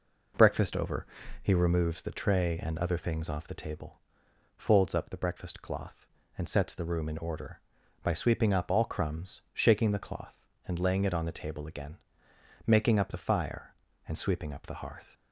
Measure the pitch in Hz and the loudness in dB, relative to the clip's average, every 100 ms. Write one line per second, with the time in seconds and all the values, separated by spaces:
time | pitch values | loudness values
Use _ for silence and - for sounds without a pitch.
0 | _ _ _ - 110 - 98 85 82 78 | _ _ _ 6 6 8 0 0 -2 -4
1 | - - - - - 90 87 87 85 80 | -8 -14 -12 -4 2 4 4 4 2 -2
2 | - - - 95 87 82 82 80 87 85 | -8 -2 2 2 2 -2 -4 -4 -2 -2
3 | - 80 82 76 - - 78 76 78 - | -2 -4 -4 -6 -6 -8 -8 -8 -12 -16
4 | _ _ _ _ _ _ - 104 95 85 | _ _ _ _ _ _ 4 4 6 0
5 | - - 90 - 95 - - 76 78 - | -4 -4 -4 -4 -10 -10 -8 -8 -8 -16
6 | _ _ _ - 85 104 92 - 82 82 | _ _ _ -6 0 0 0 -2 -2 -2
7 | 78 78 82 78 - - _ _ _ _ | -2 -4 -4 -6 -8 -12 _ _ _ _
8 | - 117 117 117 107 95 - 98 117 - | -2 0 2 2 4 2 2 0 0 -2
9 | 76 78 90 - _ - - 104 110 101 | -2 -2 -8 -12 _ 2 4 4 2 0
10 | - - - _ _ _ - 87 92 95 | -4 -10 -10 _ _ _ -6 -2 0 2
11 | 98 85 82 - 78 76 76 71 71 82 | 0 0 -2 -4 -8 -8 -10 -10 -12 -14
12 | _ _ _ _ - - - 110 113 107 | _ _ _ _ -20 -8 2 4 4 2
13 | 98 - - 98 78 - - _ _ _ | 0 -4 0 0 0 -6 -14 _ _ _
14 | - 80 - 90 76 71 - 71 69 - | -6 -2 0 -2 -4 -8 -10 -10 -10 -12
15 | - _ _ | -20 _ _